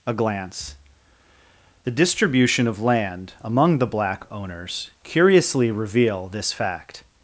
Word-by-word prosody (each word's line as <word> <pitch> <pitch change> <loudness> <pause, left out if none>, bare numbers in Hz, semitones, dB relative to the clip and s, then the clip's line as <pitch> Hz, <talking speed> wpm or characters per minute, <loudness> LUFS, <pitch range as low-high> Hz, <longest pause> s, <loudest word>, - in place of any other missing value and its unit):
A 120 - -1
glance 95 -9 -5 1.1
the 125 - -4
distribution 130 -5 +3
of 110 -2 -5
land 100 -6 -2
among 140 +8 +3
the 125 - +1
black 105 -3 -4
owners 95 -4 -9
curiously 165 -9 +4
reveal 110 -2 -1
this 105 -1 -3
fact. - - -7
110 Hz, 115 wpm, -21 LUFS, 100-125 Hz, 1.1 s, curiously